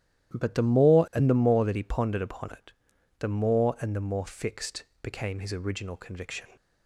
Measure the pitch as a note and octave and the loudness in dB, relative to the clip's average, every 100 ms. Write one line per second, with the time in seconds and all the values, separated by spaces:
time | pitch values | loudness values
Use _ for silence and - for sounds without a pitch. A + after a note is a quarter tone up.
0 | _ _ _ A#2 A#2 - A#2 B2 D3 D#3+ | _ _ _ -6 -4 0 2 6 8 6
1 | E3 D3 C3+ B2+ A#2+ A#2 G#2+ G2+ G2+ - | 4 2 2 4 4 4 2 -2 -4 -2
2 | A2+ G2+ F#2+ - - - - _ _ _ | -2 -2 -6 -8 -14 -16 -20 _ _ _
3 | _ _ A2 G#2 A2 A2+ A#2 A#2+ A2+ G2+ | _ _ -6 -2 2 2 2 0 -4 -4
4 | G2+ G2 F#2+ - - - - - - _ | -2 -4 -6 -8 -8 -8 -12 -12 -20 _
5 | - - G2+ G2 G2+ F#2+ G2 G2 G2 F2 | -14 -8 -8 -6 -6 -6 -4 -6 -8 -12
6 | - F2+ F2+ - - - _ _ | -12 -12 -10 -12 -14 -20 _ _